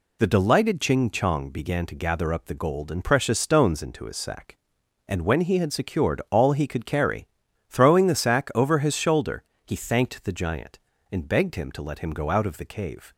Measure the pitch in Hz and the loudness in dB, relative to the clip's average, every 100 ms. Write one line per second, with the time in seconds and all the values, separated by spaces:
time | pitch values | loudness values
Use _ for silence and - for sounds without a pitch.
0 | _ _ 104 101 95 147 113 95 - 131 | _ _ 2 4 4 4 4 -2 0 2
1 | 120 - 95 78 67 78 76 87 85 71 | 0 0 -2 -2 -4 -8 -4 -4 -4 -4
2 | 82 82 80 82 - 73 82 71 76 82 | -4 -2 -2 -4 -6 -6 -6 -6 -6 -8
3 | - 139 - 117 - 156 110 78 65 - | 0 0 2 -2 2 4 4 2 -8 -12
4 | 55 - - - - _ _ _ _ _ | -12 -10 -10 -12 -16 _ _ _ _ _
5 | - 95 82 143 180 185 160 - - 170 | -6 -2 2 2 2 0 0 -4 -4 0
6 | 104 69 - 107 135 143 143 127 - 147 | 0 -2 0 4 4 2 -2 -4 -4 -2
7 | 110 53 - _ _ _ _ - 131 180 | -2 -4 -14 _ _ _ _ 6 8 8
8 | 190 143 120 120 - - 135 156 147 - | 4 2 2 0 0 0 2 2 0 -2
9 | 165 156 123 55 _ _ - 98 - 117 | 0 0 0 -8 _ _ -10 -8 0 0
10 | 127 - - 87 82 76 - - _ _ | 0 -2 -8 -4 -4 -4 -10 -20 _ _
11 | _ 95 71 107 190 - 65 - 73 73 | _ -8 0 0 0 -4 -8 -8 -10 -6
12 | 82 76 76 101 101 80 78 - 90 58 | -6 -6 -2 0 -2 -6 -12 -10 -10 -10
13 | - | -18